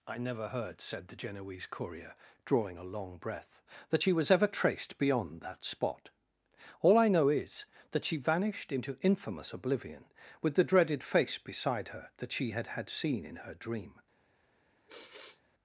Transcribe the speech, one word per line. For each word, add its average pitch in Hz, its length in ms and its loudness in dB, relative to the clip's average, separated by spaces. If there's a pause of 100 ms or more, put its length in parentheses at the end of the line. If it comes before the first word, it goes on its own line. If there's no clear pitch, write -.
I 117 100 -6
never 120 300 -4
heard 107 340 -6
(said 92 280 -10
the 120 60 -14
Genoese 98 520 -8
courier, 82 480 -10 (280)
drawing 104 320 2
a 85 80 -12
long 92 360 -8
breath) - 420 -10 (280)
that 156 140 2
she 185 120 2
was 160 180 2
ever 185 160 8
traced - 500 -2
beyond 110 440 0
that - 240 -12
spot. - 460 -4 (720)
All 196 160 8
I 226 120 6
know 160 200 6
is, - 360 -2 (260)
that - 140 -2
she 160 120 -2
vanished 170 540 -2
into 131 300 -4
infamous 110 520 0
oblivion, 95 520 -4 (360)
with 151 140 0
the 180 80 8
dreaded 151 400 4
face - 340 2
beside 110 520 -4
her - 300 -12
that 123 120 -6
she 123 200 -2
had 113 180 -6
had 110 200 -8
seen 120 360 -2
in 82 120 -12
her - 180 -12
dream. 98 460 -8 (1600)